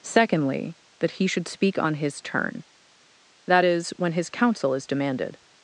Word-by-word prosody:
Secondly, 170 -9 +2 0.2
that 165 - 0
he 190 - 0
should 185 -2 -1
speak 195 0 0
on 160 -1 +1
his 145 -2 -4
turn, - - -3 0.8
that 180 0 +7
is, 175 -1 +2
when 175 -2 -1
his 170 -1 -2
counsel 215 - +2
is 135 +1 -4
demanded. 140 -2 -3
170 Hz, 160 wpm, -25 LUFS, 140-185 Hz, 0.8 s, that